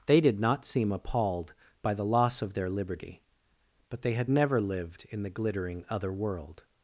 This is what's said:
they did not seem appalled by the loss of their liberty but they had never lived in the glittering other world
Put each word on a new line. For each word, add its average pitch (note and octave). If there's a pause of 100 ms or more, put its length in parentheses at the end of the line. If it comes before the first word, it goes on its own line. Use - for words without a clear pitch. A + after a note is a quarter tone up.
they D3+
did A#2+
not A2+
seem A2
appalled F#2+ (280)
by G#2+
the G2+
loss A#2+
of G2
their F#2
liberty F2+ (680)
but A#2+
they A#2+
had A#2+
never C#3
lived F#2
in G#2+
the G2+
glittering F#2
other G2
world F#2+ (200)